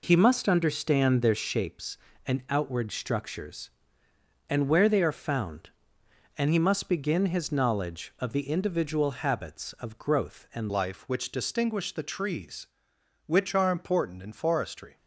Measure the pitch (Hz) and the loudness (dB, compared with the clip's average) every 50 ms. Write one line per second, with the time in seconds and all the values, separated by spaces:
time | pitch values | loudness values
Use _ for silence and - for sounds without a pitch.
0 | - - 175 165 190 240 254 - - - 180 175 165 156 139 - - - 147 139 | 6 6 6 8 8 6 6 4 2 2 2 4 2 2 0 -2 0 2 2 4
1 | 135 131 127 123 120 117 107 - - - - 117 98 80 - - - - - _ | 4 4 4 4 4 4 2 2 -2 -2 -2 -2 -2 -2 -6 -10 -12 -12 -12 _
2 | - - - - - - 127 131 127 - 139 147 151 143 131 123 117 107 - - | -18 -20 -20 -10 -4 -2 -2 -2 -2 -2 0 0 0 0 -2 -4 -4 -4 -6 -10
3 | - - 123 107 - - - - 76 78 - - - - _ _ _ _ _ _ | -2 -2 -2 -2 -2 -6 -10 -10 -10 -10 -12 -14 -16 -16 _ _ _ _ _ _
4 | _ _ _ _ _ _ _ _ _ - 143 143 143 135 151 175 202 214 214 196 | _ _ _ _ _ _ _ _ _ -2 0 0 2 4 4 4 6 6 4 4
5 | 175 156 - - - - 143 131 107 85 78 - - - _ _ _ _ _ _ | 2 2 0 -2 -4 -2 -2 0 -2 -4 -6 -12 -16 -20 _ _ _ _ _ _
6 | _ _ _ _ _ _ _ - 139 147 160 165 165 185 202 - - - 180 156 | _ _ _ _ _ _ _ -2 0 2 2 4 4 2 2 0 0 -2 -2 0
7 | 135 147 156 180 196 185 170 185 151 - 147 139 131 120 110 101 92 87 85 - | 0 0 0 2 0 0 0 -2 -2 -2 0 0 2 2 2 0 -2 -4 -6 -10
8 | - - _ _ 127 123 - 143 135 135 151 180 180 202 175 170 160 - 160 151 | -14 -16 _ _ -6 -2 -2 -4 -2 0 -2 0 0 0 0 0 -2 0 0 0
9 | 147 143 123 - - 143 123 101 85 80 - - - - - - - 113 110 _ | 0 0 0 -2 -2 -2 -2 -2 -4 -12 -12 -12 -14 -14 -10 -10 -10 -10 -10 _
10 | - 147 151 135 87 - - - - _ - 120 110 104 101 101 92 92 92 - | -2 0 2 2 0 -2 -8 -18 -20 _ -6 -6 -4 0 0 0 0 -2 -4 -10
11 | - - 127 123 - - - 131 - - - 233 233 233 214 202 - - - - | -4 -4 -4 -4 -4 -4 -4 -4 -4 -2 -2 -2 -2 0 -2 -4 -6 -6 -8 -8
12 | 147 - - - 190 208 175 107 85 - - - - _ _ _ _ _ _ _ | -8 -8 -6 -6 -4 -4 -4 -6 -8 -10 -14 -16 -16 _ _ _ _ _ _ _
13 | _ _ _ _ _ - 156 190 190 - - 190 190 185 180 175 - - 180 180 | _ _ _ _ _ 2 2 2 2 2 0 2 2 2 0 -2 -2 0 0 0
14 | 139 92 90 90 95 104 110 - - 165 170 151 104 - - - - - - _ | 0 -2 -6 -12 -12 -12 -10 -2 0 0 0 0 -2 -4 -8 -14 -16 -18 -20 _
15 | _ | _